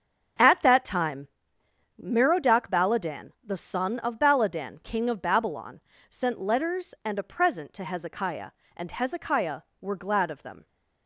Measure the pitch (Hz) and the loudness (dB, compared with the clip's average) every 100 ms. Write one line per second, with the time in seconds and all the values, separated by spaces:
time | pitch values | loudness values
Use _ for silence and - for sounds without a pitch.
0 | _ _ _ - 254 359 269 254 - 185 | _ _ _ 6 6 8 6 4 4 -2
1 | 160 139 143 _ _ _ _ _ _ - | -2 -4 -14 _ _ _ _ _ _ -14
2 | 185 226 262 349 269 226 - 180 190 233 | -2 2 4 4 4 4 2 2 2 0
3 | 170 135 - _ 220 190 - 185 190 233 | -2 -8 -14 _ -8 -6 -4 -2 -2 -2
4 | 240 226 294 277 208 160 123 104 - 226 | -4 2 4 4 2 -2 -8 -12 -6 -4
5 | 240 214 175 202 214 135 107 139 _ _ | -2 -2 0 0 0 -8 -12 -18 _ _
6 | _ - 247 226 190 240 330 370 359 - | _ -4 -4 -2 -2 0 0 -4 -8 -10
7 | 220 208 - - 359 190 143 - 180 180 | -6 -6 -8 0 0 0 -12 -10 -6 -6
8 | 160 - 185 135 98 _ _ - 175 - | -8 -6 -6 -6 -12 _ _ -12 -10 -4
9 | 254 339 - 277 175 131 _ _ 190 190 | -4 -4 -2 -2 0 -6 _ _ -8 -8
10 | 185 208 170 143 120 87 _ _ _ _ | 0 0 0 -4 -12 -16 _ _ _ _